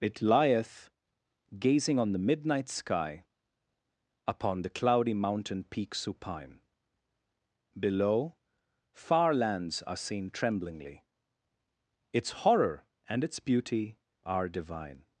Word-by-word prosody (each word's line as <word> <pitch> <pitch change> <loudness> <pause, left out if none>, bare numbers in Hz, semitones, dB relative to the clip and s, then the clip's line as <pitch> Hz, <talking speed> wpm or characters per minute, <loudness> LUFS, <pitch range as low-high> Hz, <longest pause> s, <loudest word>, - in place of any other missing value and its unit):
It 105 -1 -2
lieth, 115 0 +4 0.7
gazing 140 +3 +4
on 110 -4 +2
the 95 - 0
midnight 145 +5 +1
sky, 75 +3 -3 1.0
Upon 95 -2 -2
the 95 - -5
cloudy 120 0 +3
mountain 100 -1 -2
peak 105 0 -7
supine; - - -7 1.2
Below, 105 - +1 0.6
far 165 -1 +3
lands 100 -9 -1
are - - -7
seen 100 -3 -6
tremblingly; 85 - -4 1.1
Its - - 0
horror - - +3 0.2
and 120 +6 -1
its 160 - -4
beauty 115 -5 -1 0.3
are 95 -1 -2
divine. 80 -6 -9
105 Hz, 105 wpm, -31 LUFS, 95-125 Hz, 1.2 s, lieth